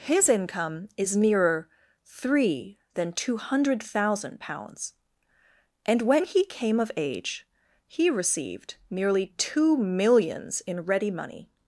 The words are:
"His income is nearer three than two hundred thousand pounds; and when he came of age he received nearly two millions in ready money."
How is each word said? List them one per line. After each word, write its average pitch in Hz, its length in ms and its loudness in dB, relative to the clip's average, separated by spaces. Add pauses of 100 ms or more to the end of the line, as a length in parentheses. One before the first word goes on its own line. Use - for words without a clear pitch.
"His 349 260 2
income 180 680 -2
is 196 180 -2
nearer 190 540 2 (340)
three 202 760 -2 (160)
than 175 180 -4
two 233 240 -4
hundred 269 460 0
thousand 208 560 -4
pounds; - 540 -12 (920)
and 226 160 2
when 269 240 4
he 381 180 2
came 226 360 0
of 226 180 -2
age 131 480 -6 (420)
he 339 220 2
received 170 680 -4 (120)
nearly 190 480 0
two 311 400 2
millions 196 840 2
in 175 240 -6
ready 196 260 0
money." 151 380 -10 (180)